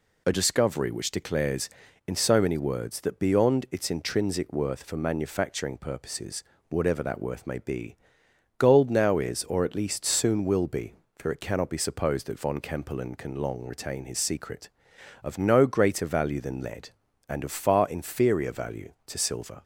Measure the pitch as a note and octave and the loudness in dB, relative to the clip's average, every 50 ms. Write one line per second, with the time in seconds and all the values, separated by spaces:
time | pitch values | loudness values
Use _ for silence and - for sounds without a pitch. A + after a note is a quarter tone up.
0 | _ _ _ _ _ F#2 E2+ F#2+ F2+ - - - A#2+ G#2+ - D#2 C2+ A#1+ A1+ A1+ | _ _ _ _ _ 0 2 2 0 2 4 4 2 4 2 0 -2 -2 -2 -4
1 | - - - - _ - E2+ D2+ D2 C#2+ C2+ C2+ - - - - - - _ _ | -6 -4 -4 -4 _ -2 0 0 0 0 -2 -4 -6 -8 -12 -20 -20 -20 _ _
2 | _ - F#2 - - - A2+ A2 G2 F2 E2+ D2+ C#2+ C#2+ B1+ A#1+ A#1 A1+ - - | _ -6 -2 0 4 6 6 6 6 4 2 0 0 -2 -2 -2 -4 -6 -8 -4
3 | - - - _ G2 F#2+ F#2+ G2+ A2 B2 C3 C3 A#2+ _ - F2 - - F2+ D#2+ | -6 -6 -2 _ 2 4 4 6 6 4 4 2 -2 _ -8 -6 -4 -4 -4 -4
4 | - - - G#2+ G#2 G2+ F2 F2+ - - - D2 D2 C2+ C2+ - - - E2 D#2 | -4 -2 0 0 0 0 -2 -2 -4 -2 -2 -2 -2 -2 -2 -6 -8 -8 -6 -2
5 | D#2 E2 E2 D#2 D2+ - - - F#2+ - - - - C#2+ C2 - - D#2 C2+ - | -2 -2 0 -2 -4 -4 -2 -4 -4 -4 -4 -6 -6 -6 -6 -8 -8 -8 -8 -8
6 | - - - - - G1+ - - - _ _ _ _ _ D2+ E2+ E2+ F2 E2 D2 | -8 -10 -10 -10 -10 -10 -10 -12 -12 _ _ _ _ _ -2 0 2 2 0 0
7 | C2+ C2+ G#1+ - A1+ B1 B1 B1 - C2 B1+ B1+ _ - C2+ B1 A1+ A1+ - _ | -2 -6 -6 -6 -6 -8 -8 -8 -8 -8 -8 -6 _ -4 -6 -6 -6 -10 -14 _
8 | _ _ _ _ _ _ _ _ _ _ _ _ C3 B2+ C3+ C#3+ C#3 B2 A#2 A2 | _ _ _ _ _ _ _ _ _ _ _ _ 6 8 8 8 8 6 2 4
9 | G#2+ G#2 G2 D#2+ C2+ A#1+ A#1+ - - - F2+ F#2 F2+ - - G2+ G#2 F#2+ - - | 4 4 4 2 0 -2 -4 -6 -4 -2 0 0 0 0 0 -4 -4 -4 -4 -4
10 | - - - - - A#2 A2 G#2 G2 F#2 G2 F#2+ F2 D#2 - C2+ A1+ G#1 - _ | -2 -2 0 2 4 4 2 2 2 2 2 2 2 0 -2 -4 -6 -6 -14 _
11 | _ _ _ - - E2 - - - - G2+ F#2 F2+ - E2 D2+ - - - - | _ _ _ -6 -4 -4 -4 -4 -4 -2 0 0 0 -2 -2 -4 -4 -4 -2 0
12 | F2 D#2+ C#2+ C2+ - - - - - D2 C#2+ C#2+ - - D#2 D2 C#2 - C#2+ B1+ | 0 0 0 0 -2 -6 -8 -4 -4 -4 -2 -4 -4 -6 -6 -6 -6 -6 -6 -6
13 | B1+ B1 B1 - - D2 C2+ C#2 C#2+ C#2 B1+ B1 B1 B1 B1 - - C#2+ C2+ C2 | -6 -8 -8 -8 -10 -8 -6 -4 -4 -4 -4 -6 -10 -10 -12 -10 -8 -8 -8 -8
14 | B1+ B1+ B1+ - - - E2 C#2+ - - - - - - _ _ _ _ _ - | -8 -8 -4 -4 -2 -2 -4 -6 -6 -10 -12 -12 -14 -20 _ _ _ _ _ -20
15 | - - - - - - - F#2+ F#2+ G#2 A2+ B2+ C#3 C3 - A2+ G#2 G2+ G2 - | -20 -20 -20 -10 -10 -8 -4 0 4 6 8 8 6 6 4 4 4 4 4 0
16 | F2+ D#2 E2 D#2+ D2+ D2 C#2+ C#2 B1+ C2+ C2 C2 C2 A1+ A1+ A#1 - - _ _ | -2 0 0 0 2 2 0 -2 -4 -4 -6 -4 -6 -8 -8 -10 -14 -18 _ _
17 | _ _ _ _ _ - C#2 C#2+ C#2 C#2 - - - G2+ G2 G2+ G#2 - E2+ F2 | _ _ _ _ _ -8 -6 -6 -6 -6 -8 0 2 4 6 6 4 2 -2 -8
18 | - - - - B2 B2 G#2+ E2 C#2 B1+ A#1 - A#1+ A#1 A1 A1 G1+ - _ _ | -8 -8 0 2 4 4 4 2 0 -4 -4 -6 -8 -8 -8 -10 -12 -14 _ _
19 | _ - - - - - - A#1+ A#1 - G#1+ A#1+ _ | _ -14 -6 -4 -4 -2 -2 -6 -8 -12 -14 -16 _